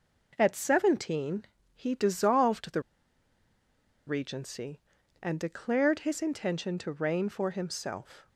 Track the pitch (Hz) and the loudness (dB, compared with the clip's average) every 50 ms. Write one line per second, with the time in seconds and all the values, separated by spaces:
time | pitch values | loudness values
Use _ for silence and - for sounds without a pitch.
0 | _ _ _ _ _ _ - - 226 190 - - - - 269 370 - 403 302 - | _ _ _ _ _ _ 2 4 4 4 4 0 0 2 2 6 6 4 4 4
1 | - - 165 151 139 139 175 208 - _ _ _ _ _ _ _ - 254 254 - | 0 -4 -4 -2 -2 -2 -4 -6 -8 _ _ _ _ _ _ _ -4 -4 -2 2
2 | 214 202 185 - - 208 240 269 262 233 220 - - - - 160 - _ _ _ | 2 0 2 4 2 4 6 6 4 4 2 0 -8 -6 -4 -6 -6 _ _ _
3 | _ _ _ _ _ _ _ _ _ _ _ _ _ _ _ _ _ _ _ _ | _ _ _ _ _ _ _ _ _ _ _ _ _ _ _ _ _ _ _ _
4 | _ 143 147 143 135 - 131 131 135 - - - 117 139 147 - _ _ _ _ | _ -4 -4 -4 -2 -4 -8 -8 -8 -10 -10 -10 -10 -10 -12 -16 _ _ _ _
5 | _ _ _ _ - 175 165 160 - 165 _ - - - 233 254 277 294 311 302 | _ _ _ _ -4 -4 -2 -2 -4 -6 _ -8 -4 -2 0 4 4 4 2 2
6 | - 302 302 - 320 311 277 - - 185 175 165 - 190 180 175 - 170 147 147 | -2 -4 -4 -2 -2 -4 -4 -2 -2 -2 -2 -2 -4 -4 -4 -4 -4 -8 -4 -2
7 | 156 151 165 180 190 208 - - 190 190 185 196 180 170 - - - 131 104 92 | 0 0 2 0 0 -2 -2 -2 -4 -2 -2 -4 -6 -6 -6 -8 -8 -8 -8 -8
8 | - - - - - _ _ | -10 -14 -20 -20 -20 _ _